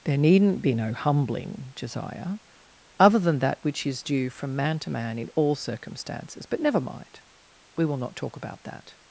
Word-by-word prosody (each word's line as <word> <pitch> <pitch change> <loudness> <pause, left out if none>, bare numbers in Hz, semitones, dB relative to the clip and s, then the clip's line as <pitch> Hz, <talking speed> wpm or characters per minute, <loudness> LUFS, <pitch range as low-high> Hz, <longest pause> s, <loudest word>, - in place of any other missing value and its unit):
"There 145 -3 0
needn't 185 +6 +6
be 135 - +2
no 110 -1 -2
humbling, 135 -1 -2
Josiah, 175 - -7 0.6
other 205 +4 +9
than 170 -7 +2
that 135 +1 0
which 150 -1 -2
is 135 -2 -3
due 135 -3 -1
from 135 +1 -7
man 155 +3 0
to - - -8
man 115 0 -5
in 115 - -7
all 150 -2 +3
circumstances. 135 - -9
But - - -4
never 300 -2 +2
mind; - - -12 0.5
we 165 - +2
will 145 -2 -2
not 125 -1 -7
talk - - -7
about - - -12
that. - - -15
145 Hz, 185 wpm, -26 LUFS, 130-160 Hz, 0.6 s, other